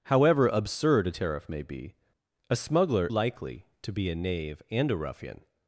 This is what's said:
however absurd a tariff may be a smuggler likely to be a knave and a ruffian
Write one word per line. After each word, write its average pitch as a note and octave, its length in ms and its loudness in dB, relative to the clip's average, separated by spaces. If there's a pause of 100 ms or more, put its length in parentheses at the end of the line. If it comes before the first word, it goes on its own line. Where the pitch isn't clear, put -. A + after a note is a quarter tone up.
however C#3 440 4
absurd A2 600 2
a F2+ 40 0
tariff D#2 380 -4
may D2+ 140 -6
be C#2 320 -12 (560)
a B2 60 2
smuggler C#3+ 520 2
likely G#2+ 600 -4 (160)
to G#2+ 100 -8
be F#2+ 160 -2
a E2+ 60 -4
knave E2 560 -4
and C3 200 0
a G#2+ 60 0
ruffian C2 460 -8 (240)